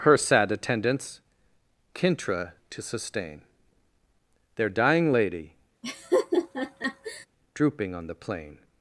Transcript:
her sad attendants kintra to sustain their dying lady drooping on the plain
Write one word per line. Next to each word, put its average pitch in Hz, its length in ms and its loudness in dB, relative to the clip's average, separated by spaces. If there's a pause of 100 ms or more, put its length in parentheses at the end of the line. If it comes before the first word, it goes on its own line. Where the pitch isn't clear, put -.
her 151 160 8
sad 107 340 4
attendants 117 680 -4 (720)
kintra 92 600 -2 (180)
to - 100 -12
sustain 90 640 -10 (1120)
their 110 140 2
dying 143 440 4
lady 87 440 0 (2000)
drooping 110 400 -2
on 85 120 -10
the 82 80 -10
plain 78 440 -10 (220)